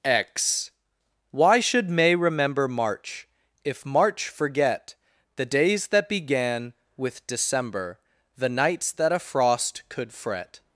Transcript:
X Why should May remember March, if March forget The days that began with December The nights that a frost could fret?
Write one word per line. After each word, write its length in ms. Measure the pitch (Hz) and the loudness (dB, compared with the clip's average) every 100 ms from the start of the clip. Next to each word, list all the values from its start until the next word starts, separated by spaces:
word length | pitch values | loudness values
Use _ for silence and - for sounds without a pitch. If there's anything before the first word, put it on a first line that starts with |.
X 680 | 139 117 - - - - - _ _ _ _ _ _ | 2 0 0 -4 -4 -4 -8 _ _ _ _ _ _
Why 300 | 135 170 233 | 2 4 6
should 280 | - - 185 | 2 0 0
May 280 | 170 165 | 2 4
remember 520 | 175 170 156 143 143 135 | 4 2 2 0 0 -2
March, 600 | 120 113 104 - - - _ _ _ | 0 -2 -2 -10 -16 -18 _ _ _
if 220 | - 127 | -8 -8
March 440 | 139 139 208 - - | 0 2 2 0 -12
forget 680 | - 147 139 135 107 - - _ _ _ | -4 -2 2 2 0 -8 -20 _ _ _
The 100 | - | -8
days 440 | 123 139 170 208 - | 0 4 4 2 2
that 200 | 208 202 | 0 2
began 640 | 202 143 131 123 120 120 _ _ - | -6 -2 0 0 -4 -8 _ _ -6
with 280 | 127 - - | -6 -6 -10
December 720 | 120 - 135 120 98 90 90 _ _ _ | -4 -2 -2 -4 -6 -8 -12 _ _ _
The 140 | - 127 | -6 -4
nights 420 | 123 151 170 - | 0 0 0 -6
that 200 | - 160 | -2 0
a 60 | 175 | 0
frost 640 | - 139 123 120 - - - | -2 2 2 2 -2 -8 -12
could 220 | - 117 | -8 -8
fret? 500 | - 117 92 87 - _ | -8 -8 -8 -8 -18 _